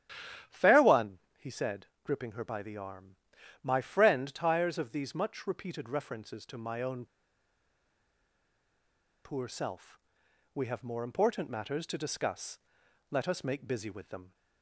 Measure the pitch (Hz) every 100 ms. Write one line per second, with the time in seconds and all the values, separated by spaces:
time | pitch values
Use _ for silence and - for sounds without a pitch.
0 | _ - - - - - 180 269 247 131
1 | 107 95 _ _ 139 - 123 101 - _
2 | - 143 120 110 113 107 104 104 98 95
3 | 95 95 _ - - - 131 131 - 190
4 | 214 135 135 - 165 165 175 170 131 151
5 | 135 156 214 - - - 185 160 117 139
6 | - 113 104 110 - 120 113 117 127 127
7 | 120 _ _ _ _ _ _ _ _ _
8 | _ _ _ _ _ _ _ _ _ _
9 | _ _ - 139 123 - 127 92 - -
10 | _ _ _ _ _ 139 120 120 120 117
11 | 120 147 220 220 147 117 104 147 165 156
12 | 151 - 117 90 - - _ _ _ _
13 | _ 139 170 180 135 147 113 120 107 98
14 | - 95 92 _ _ _